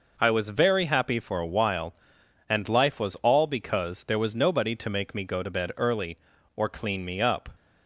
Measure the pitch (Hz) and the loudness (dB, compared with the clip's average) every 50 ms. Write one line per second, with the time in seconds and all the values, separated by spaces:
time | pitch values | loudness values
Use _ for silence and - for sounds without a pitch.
0 | _ _ _ - 120 117 113 113 104 107 101 104 160 190 190 190 180 143 143 131 | _ _ _ 2 2 4 4 2 0 0 2 4 4 4 4 2 0 2 0 0
1 | 127 - 120 117 - - 98 87 85 82 87 104 113 107 95 85 80 85 - _ | 2 0 -2 -4 -2 -2 -2 -2 -2 0 2 2 2 2 2 -2 -4 -6 -10 _
2 | _ _ _ _ _ _ _ _ _ _ 107 107 98 92 110 120 135 147 - - | _ _ _ _ _ _ _ _ _ _ -2 -2 0 2 2 4 4 2 0 -2
3 | 110 98 - - - 120 127 147 160 151 147 113 - - - 98 87 87 90 - | -4 -4 -4 0 2 4 4 4 4 2 -2 -8 -4 -2 -2 -2 -2 -4 -6 -10
4 | - - 110 107 110 110 104 117 135 180 175 139 107 113 117 - - 110 101 101 | -4 -2 -2 0 0 -2 0 0 0 2 2 0 -2 -2 -4 -6 -6 -4 -4 -4
5 | 98 - - 107 95 90 98 92 92 98 87 92 90 87 - - 120 120 120 107 | -4 -4 -8 -8 -6 -4 -4 -4 -4 -4 -4 -4 -4 -4 -4 -2 0 0 0 0
6 | 92 85 82 _ _ _ _ _ _ _ _ - 107 107 - - - 104 98 95 | -4 -6 -8 _ _ _ _ _ _ _ _ -4 -4 -4 -4 -6 -6 -4 -4 -4
7 | 92 90 90 92 113 123 101 - _ - - _ _ _ _ _ _ | -6 -6 -2 0 0 0 0 -2 _ -14 -20 _ _ _ _ _ _